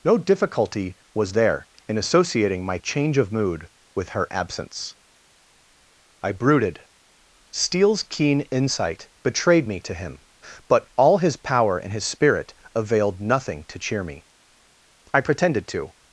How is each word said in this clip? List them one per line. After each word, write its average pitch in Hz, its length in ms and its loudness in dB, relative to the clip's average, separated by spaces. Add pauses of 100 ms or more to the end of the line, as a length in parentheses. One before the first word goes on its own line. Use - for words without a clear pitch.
No 196 140 4
difficulty 113 760 0 (180)
was 101 200 -2
there 95 340 2 (200)
in 110 80 -2
associating 107 680 0
my 92 140 -4
change 143 400 -2
of 98 120 0
mood 92 380 -2 (240)
with - 240 -4
her 92 140 -2
absence. - 640 -8 (1300)
I 98 80 -4
brooded. 113 500 0 (720)
Steele's 196 500 0
keen 143 480 0
insight 127 600 -2 (120)
betrayed 160 480 2
me 98 140 -6
to 98 140 -10
him, 82 300 -12 (440)
but 120 260 4
all 156 240 6
his 160 160 0
power 113 440 0
and 98 120 -8
his 107 140 -6
spirit 113 500 0 (220)
availed 104 420 0
nothing 104 460 -2
to - 140 -16
cheer 101 260 -6
me. 82 240 -14 (840)
I 139 80 2
pretended 139 540 0
to 76 180 -6 (200)